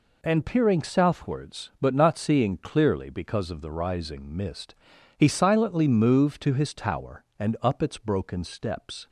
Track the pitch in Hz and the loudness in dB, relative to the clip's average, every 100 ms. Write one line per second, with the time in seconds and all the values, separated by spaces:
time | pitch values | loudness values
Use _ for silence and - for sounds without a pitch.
0 | _ _ 160 160 - 247 226 180 - - | _ _ -2 0 0 2 2 2 0 2
1 | 180 - - 67 69 - - _ 135 131 | 2 2 -6 -10 -10 -16 -18 _ 0 4
2 | 160 - - 147 107 90 - 151 151 76 | 4 2 0 2 2 -2 -2 2 2 0
3 | 67 69 82 107 87 82 78 78 87 87 | -6 -10 -4 -4 -4 -8 -8 -4 -4 -4
4 | 78 71 69 82 98 - - _ _ - | -6 -12 -10 -6 -6 -8 -18 _ _ -20
5 | _ _ 151 - 180 214 226 170 151 113 | _ _ 2 4 2 2 0 0 2 4
6 | 113 131 147 - 147 131 147 - 107 73 | 6 4 2 0 -2 -2 -2 -4 -4 -4
7 | 64 - _ _ 107 113 120 - 156 - | -8 -18 _ _ -4 0 -2 0 -6 -6
8 | 107 98 - 92 87 - 113 - - - | -4 -2 -2 -8 -8 -8 -8 -8 -10 -16
9 | - | -16